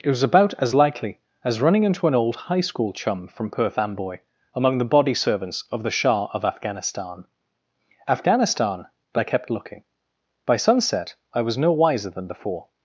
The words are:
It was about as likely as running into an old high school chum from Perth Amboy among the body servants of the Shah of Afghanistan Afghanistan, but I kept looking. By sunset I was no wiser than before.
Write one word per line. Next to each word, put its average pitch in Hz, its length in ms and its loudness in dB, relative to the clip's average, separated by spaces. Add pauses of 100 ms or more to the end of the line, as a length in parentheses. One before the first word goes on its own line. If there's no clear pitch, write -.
It 147 60 2
was 131 140 2
about 180 340 4
as 123 180 -2
likely 139 440 2 (260)
as 117 160 -2
running 190 240 4
into 185 240 0
an 143 60 2
old 117 220 2
high 185 260 -2
school 110 320 -4
chum 92 340 -4
from 107 220 -8
Perth 110 280 -2
Amboy 98 420 -6 (340)
among 131 240 2
the 123 80 0
body 135 280 4
servants 98 560 -2
of 113 120 -4
the 107 80 -2
Shah 104 420 0
of 104 120 -4
Afghanistan 92 800 -6 (840)
Afghanistan, 131 800 0 (260)
but - 80 0
I 113 60 0
kept - 260 -4
looking. - 340 -8 (600)
By 123 100 4
sunset 113 600 0 (180)
I 120 80 0
was 117 160 -2
no 160 140 2
wiser 147 380 2
than 92 180 -10
before. 90 380 -8 (180)